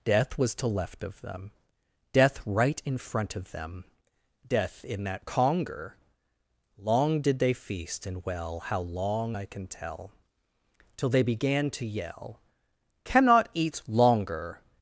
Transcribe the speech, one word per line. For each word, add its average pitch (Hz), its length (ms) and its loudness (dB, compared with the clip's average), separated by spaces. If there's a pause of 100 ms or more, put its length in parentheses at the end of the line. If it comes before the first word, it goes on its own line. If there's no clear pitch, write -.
Death 107 340 2
was 127 180 0
to - 120 -4
left 95 360 -4
of 95 180 -10
them. 95 300 -10 (600)
Death 135 320 6
right 113 400 2
in 131 120 -2
front - 380 -4
of 95 160 -10
them. 85 340 -10 (600)
Death - 360 -2
in 101 220 -6
that 95 220 -6
conger! 131 720 0 (840)
Long 135 440 2
did 139 180 2
they 127 140 2
feast, - 520 -8
and 92 200 -6
well, 85 340 -6
How 95 200 -4
long 101 560 -4
I 101 120 -6
can 95 220 -10
tell. 82 440 -12 (840)
Till 131 140 -2
they 131 120 6
began 135 500 0
to - 140 -8
yell," 104 540 -8 (640)
Cannot 247 500 6
eat 165 340 -2
longer 104 760 4 (200)